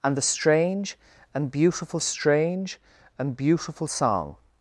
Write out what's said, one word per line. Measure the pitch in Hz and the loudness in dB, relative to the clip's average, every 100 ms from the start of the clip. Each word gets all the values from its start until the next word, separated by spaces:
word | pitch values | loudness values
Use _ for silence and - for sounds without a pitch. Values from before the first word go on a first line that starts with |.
And | 139 139 | 0 0
the | |
strange | - - 160 156 175 190 196 - _ _ _ | -2 0 4 4 2 -2 -8 -12 _ _ _
and | 135 143 | -6 -4
beautiful | 139 170 - 165 165 | 2 2 2 -6 -4
strange | - - 151 147 165 185 190 - _ _ _ - | -4 0 2 4 2 -2 -8 -12 _ _ _ -6
and | 139 123 | -6 0
beautiful | 139 165 - - 156 | 2 2 0 -8 -6
song. | - 131 95 73 76 _ _ | 0 2 0 -2 -12 _ _